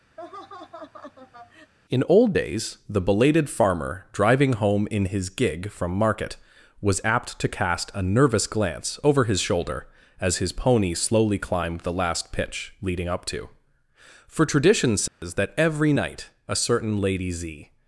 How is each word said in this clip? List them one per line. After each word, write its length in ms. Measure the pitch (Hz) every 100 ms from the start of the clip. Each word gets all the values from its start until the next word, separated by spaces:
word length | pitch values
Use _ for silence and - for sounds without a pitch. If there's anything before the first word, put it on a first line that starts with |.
| _ - 339 392 320 381 339 330 311 - 294 - 262 240 240 - - _ _
In 140 | 123 -
old 280 | 190 247
days 480 | 113 67 98 - - -
the 120 | 104
belated 460 | 90 101 139 160 147
farmer 580 | - 104 87 67 92 -
driving 420 | - 101 131 139
home 340 | 113 107 101 107
in 160 | 107 95
his 240 | 101 92
gig 400 | - 113 80 98
from 220 | - 87
market 440 | 92 110 101 - - _ _ _ -
was 200 | 101 95
apt 340 | 110 120 - -
to 80 | -
cast 440 | - 92 87 -
a 80 | 98
nervous 460 | 92 107 139 107 -
glance 500 | 110 95 64 - -
over 220 | 147 139 110
his 140 | 92
shoulder 480 | - 90 76 62 - _ _ -
as 180 | 92 -
his 140 | 90
pony 440 | - 127 120 95 82
slowly 420 | - 110 110 98
climbed 440 | - 90 85 85
the 120 | 90
last 380 | 87 87 85 -
pitch 420 | - - - - -
leading 260 | 98 87 87
up 160 | 90 -
to. 240 | - - - _ _ _ _ - - _
For 180 | - 156
tradition 520 | 147 175 240 135 101
says 380 | - _ 87 92
that 180 | 101 -
every 380 | 160 151 151
night 380 | 139 80 - - _ -
a 80 | 101
certain 440 | - 120 110 104
Lady 300 | 98 95 92
Z. 380 | 85 85 73 82 _